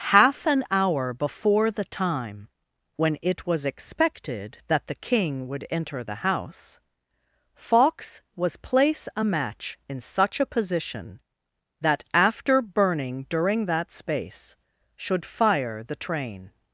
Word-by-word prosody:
Half 230 +11 +8
an 280 -4 +3
hour 175 -10 +1
before 210 - +2
the 205 -1 -4
time, 125 - -4 0.5
when 160 -1 +2
it 180 +1 -2
was 165 -5 0
expected 135 - -2
that 155 -2 +1
the - - -5
king 155 - -1
would 140 +1 -7
enter 155 -6 -4
the 105 -2 -7
house, 190 - -3 0.7
Fawkes 260 +8 +2
was 180 0 -1
place 280 +4 +2
a 220 - -1
match 155 - -2
in 135 -2 -7
such 190 - +1
a 275 - +2
position, 185 -8 -3 0.6
that - - +2
after 265 -1 +5
burning 165 - 0
during 195 +7 +1
that 170 -1 -1
space, - - -5 0.4
should 185 -4 -2
fire 130 - +1
the 150 +5 -7
train. 120 - -5
170 Hz, 130 wpm, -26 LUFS, 135-210 Hz, 0.7 s, Half